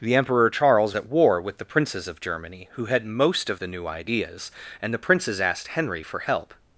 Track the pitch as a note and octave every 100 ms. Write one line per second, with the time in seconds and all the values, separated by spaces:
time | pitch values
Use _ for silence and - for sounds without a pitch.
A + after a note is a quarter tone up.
0 | A2+ C3 C3 B2 A2+ - C#3+ A2 G#2+ G2+
1 | G#2 D3+ D3 F2 F#2+ - A2 D#3 D3 G2
2 | F2 E2+ F2+ E2 E2 F#2 F#2 - A2 B2+
3 | G#2+ A2+ D3+ F#3 - F#2+ F#2 F2+ E2+ D#2+
4 | E2+ A#2 E2 F2 - - - - G#2+ A2+
5 | - F3+ - F#2+ F#2 F2 - E3 D3 E2+
6 | D#2 - - A2 E2 - _